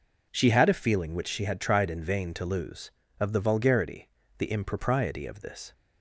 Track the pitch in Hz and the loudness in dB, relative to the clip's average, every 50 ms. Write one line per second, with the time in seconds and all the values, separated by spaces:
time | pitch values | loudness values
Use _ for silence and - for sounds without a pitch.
0 | _ _ _ _ _ _ - - - 120 107 123 143 202 190 - - 117 107 95 | _ _ _ _ _ _ -2 4 4 6 6 6 6 6 4 2 2 0 2 2
1 | 82 78 82 87 - - - - 101 104 - - - - 107 101 101 85 80 82 | 0 -2 -4 -6 -4 -6 -6 -4 -4 -4 -4 -4 0 2 2 2 2 0 -2 -6
2 | 78 82 98 98 92 85 82 - 90 87 95 90 - 50 - - - - _ _ | -2 -2 -2 -2 -2 -4 -6 -6 -4 -2 -2 -2 -4 -6 -10 -14 -16 -18 _ _
3 | _ _ _ _ 104 101 107 104 95 113 110 110 113 131 127 113 85 78 - - | _ _ _ _ -4 0 0 2 2 2 2 4 4 4 4 4 2 -2 -6 -14
4 | - _ _ _ _ _ _ _ 101 - 110 107 98 - - - - - 127 139 | -16 _ _ _ _ _ _ _ -4 -2 -2 -4 -2 -4 -6 -4 0 0 0 0
5 | 120 78 - - 71 60 - - - - - - - - _ _ _ _ _ _ | 0 -2 -4 -6 -8 -8 -10 -10 -14 -14 -12 -14 -16 -18 _ _ _ _ _ _